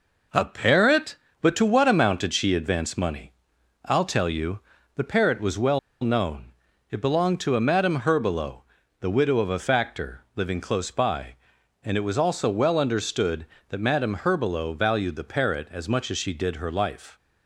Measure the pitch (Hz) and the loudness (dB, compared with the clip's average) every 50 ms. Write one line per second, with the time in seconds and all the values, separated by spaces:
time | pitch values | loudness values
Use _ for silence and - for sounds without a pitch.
0 | _ _ _ _ _ _ - 98 98 - _ - - 110 139 175 208 254 302 311 | _ _ _ _ _ _ 0 0 0 0 _ 0 4 4 6 6 6 4 4 2
1 | 302 - - _ _ _ _ _ - 165 165 - 226 214 214 262 277 277 226 165 | 0 -4 -18 _ _ _ _ _ 2 2 4 4 2 4 6 6 6 6 6 6
2 | 123 104 92 85 - 85 - - - 98 90 85 78 80 92 82 82 - - - | 4 4 2 0 -2 -2 -2 0 2 2 2 2 2 0 0 0 0 -2 -2 -2
3 | 90 85 73 69 65 - _ _ _ _ _ _ _ _ _ _ - - 127 160 | -2 -2 -4 -6 -12 -18 _ _ _ _ _ _ _ _ _ _ -4 0 0 0
4 | 185 185 - 113 90 85 82 78 78 85 95 104 _ _ - _ _ _ _ - | 0 0 0 0 0 0 0 -2 -2 -4 -6 -8 _ _ -20 _ _ _ _ -8
5 | - - - 226 220 170 123 104 107 98 87 101 117 131 143 139 _ _ _ _ | -6 -2 0 2 2 2 0 0 -2 -2 0 0 0 0 0 0 _ _ _ _
6 | 123 117 120 117 98 82 73 67 60 60 _ _ _ _ _ _ _ _ - 110 | 0 0 2 2 0 -2 -4 -8 -14 -18 _ _ _ _ _ _ _ _ -8 -4
7 | 101 135 147 165 180 180 180 180 - 156 127 113 113 135 165 190 185 185 160 139 | -2 0 2 2 2 0 0 0 0 0 0 2 2 2 2 2 2 0 -2 0
8 | - 156 160 151 117 101 87 82 76 71 64 - _ _ _ _ _ _ _ _ | 2 2 2 2 2 0 0 0 -4 -6 -8 -14 _ _ _ _ _ _ _ _
9 | - 92 98 127 147 151 135 117 107 92 92 90 - - 131 120 113 - - - | -4 0 2 2 2 4 2 2 2 0 -2 -2 0 2 2 2 0 -2 -6 -10
10 | 76 64 62 - _ _ _ - 95 87 92 87 - - 113 95 90 - - - | -10 -10 -10 -18 _ _ _ -4 -4 -2 -2 -6 -2 -2 -2 -2 -2 -4 -2 0
11 | 127 113 85 71 64 60 - _ _ _ _ _ _ _ _ _ _ 107 98 104 | 0 0 0 -4 -8 -12 -18 _ _ _ _ _ _ _ _ _ _ -2 -2 -2
12 | 101 101 98 135 156 180 165 - - 120 98 101 131 160 170 160 143 123 117 107 | -2 -2 0 0 0 0 0 0 -2 -2 0 2 0 2 2 0 0 0 0 -2
13 | - - - - 104 87 82 80 82 _ - - _ _ - 98 107 123 147 147 | -2 -2 -2 0 0 0 -2 -4 -8 _ -20 -20 _ _ -8 -4 -2 0 0 0
14 | 127 110 101 92 - 180 185 160 127 95 85 82 80 82 82 78 107 110 113 110 | 0 -2 -4 -2 -2 -2 0 0 -2 -2 -2 -2 -4 -4 -2 0 0 0 2 0
15 | 98 90 78 80 78 _ - 143 135 110 82 73 76 - - 90 82 90 120 127 | -2 -2 -4 -8 -12 _ -4 -2 0 0 -2 -4 -6 -8 -10 -10 -4 -2 -2 -2
16 | - - 95 - - 101 87 78 92 90 82 76 85 82 80 95 104 90 64 - | -2 -4 -6 -4 -4 -6 -4 -2 -4 -4 -4 -4 -8 -4 -2 -2 -2 -2 -4 -10
17 | - - - _ _ _ _ _ _ | -18 -20 -20 _ _ _ _ _ _